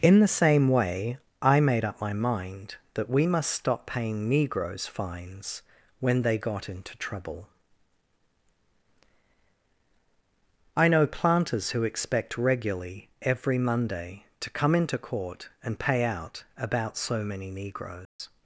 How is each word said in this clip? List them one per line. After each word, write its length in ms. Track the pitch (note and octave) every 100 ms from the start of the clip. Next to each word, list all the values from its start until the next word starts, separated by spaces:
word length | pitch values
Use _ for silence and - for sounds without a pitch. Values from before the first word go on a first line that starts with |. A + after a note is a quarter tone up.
In 180 | E3+ G3+
the 80 | G3+
same 400 | - D#3+ D3 C3
way 500 | B2+ F#2+ F#2 A2 B2+ _ _
I 160 | C3 C#3+
made 260 | D3 A#2
up 160 | G#2+ -
my 100 | G#2
mind 680 | G#2 A#2 A2 F#2 G2 G2 - _
that 140 | - G2+
we 180 | C3+ E3
must 240 | F3 D3
stop 340 | - - A#2+
paying 420 | - B2 A2+ G#2+ G#2+
Negroes' 600 | C#3+ C#3+ G2 F2 F#2+ -
fines 760 | - F#2 F2 F2+ F#2+ - - _ _ _ _
when 240 | B2+ B2+
they 160 | A#2 A2
got 280 | A2+ G2+ -
into 300 | F#2 - -
trouble. 500 | - G2 F2+ D#2+ G2 _ _ _ _ _ _ _ _ _ _ _ _ _ _ _ _ _ _ _ _ _ _ _ _ _ _ _ _ _ _ _ _
I 120 | - E3
know 180 | D#3+
planters 680 | D3+ - E3+ E3+ E3 A2 -
who 120 | A#2+
expect 520 | A2+ - - A#2+ -
regularly 760 | - B2+ B2+ G#2+ F#2 F2+ G2 - _
every 380 | C3 B2+ - B2+
Monday 680 | B2+ A#2+ A#2 F2+ F2 G2 _ _
to 100 | -
come 240 | - D3
into 240 | E3+ E3 C3+
court 520 | - A#2 F2+ - - _
and 140 | A#2 A2
pay 260 | - B2+
out 420 | A#2 F#2 D#2+ - - -
about 400 | A2+ B2 A2 -
so 260 | - A2+
many 280 | G#2 G2 F#2+
Negroes. 760 | F#2+ G2+ F#2+ F#2+ F2 F#2 _ - _